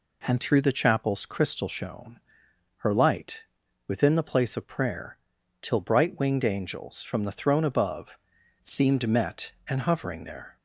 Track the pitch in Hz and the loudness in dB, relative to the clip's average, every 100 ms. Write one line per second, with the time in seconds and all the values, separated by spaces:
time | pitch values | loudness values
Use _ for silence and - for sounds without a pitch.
0 | _ _ - 123 - 143 139 - 127 113 | _ _ -2 -2 4 4 4 2 2 2
1 | 110 101 - - 151 - 95 - 92 - | 0 -2 -6 0 0 0 -6 -6 -10 -10
2 | - 120 _ _ _ _ _ _ 107 104 | -18 -20 _ _ _ _ _ _ 0 4
3 | 147 90 - - - _ _ _ - 98 | 4 2 -6 -12 -14 _ _ _ -8 2
4 | 143 160 156 135 120 - - - 131 85 | 4 4 2 0 0 -4 -8 -4 -4 -4
5 | - - _ _ _ _ - 110 90 117 | -12 -18 _ _ _ _ -2 -2 2 2
6 | 165 - 135 135 117 98 90 - - - | 2 0 0 2 0 -2 -6 -8 -6 -6
7 | - 113 104 - 143 147 156 127 98 80 | -2 -2 -2 -2 0 2 2 0 -2 -4
8 | - - _ _ _ _ - - 135 135 | -14 -20 _ _ _ _ -6 2 4 4
9 | 113 117 87 - - _ - 135 147 170 | 2 2 0 -6 -10 _ -6 -2 0 0
10 | - 82 80 71 - _ | -2 -10 -10 -14 -16 _